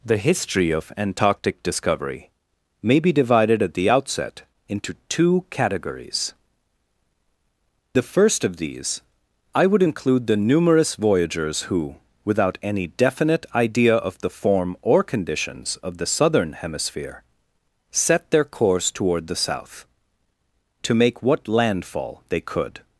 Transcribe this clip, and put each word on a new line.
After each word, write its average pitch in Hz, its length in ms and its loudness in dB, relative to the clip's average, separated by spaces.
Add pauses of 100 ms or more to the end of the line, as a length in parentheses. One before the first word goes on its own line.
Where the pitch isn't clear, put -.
The 110 140 2
history 98 540 0
of 78 260 -4
Antarctic 101 640 -2
discovery 71 680 -4 (500)
may 123 180 4
be 170 120 2
divided 117 500 4
at 92 140 -2
the 92 120 0
outset 113 540 -2 (260)
into - 280 -8 (140)
two 175 420 2
categories. 80 840 -6 (1600)
The 127 80 4
first - 420 2
of 92 120 -4
these 71 460 -8 (520)
I 170 140 4
would 190 160 4
include 131 460 0
the 107 100 2
numerous 160 580 2
voyagers 85 680 0
who, 78 320 -4 (280)
without 101 380 0
any 101 260 -4
definite 156 680 0
idea 117 440 2
of - 220 -4
the 92 100 -4
form 90 520 0
or 156 220 4
conditions 78 800 -6
of 87 140 -8
the 87 80 -4
southern 127 480 0
hemisphere, 73 680 -8 (680)
set - 400 -2
their 151 140 4
course 92 440 0
toward 85 380 -2
the 87 140 -4
South, - 440 -8 (960)
to 123 100 -2
make 120 280 2
what 127 280 -2
landfall 92 800 -2
they 85 100 -2
could. - 400 -6 (200)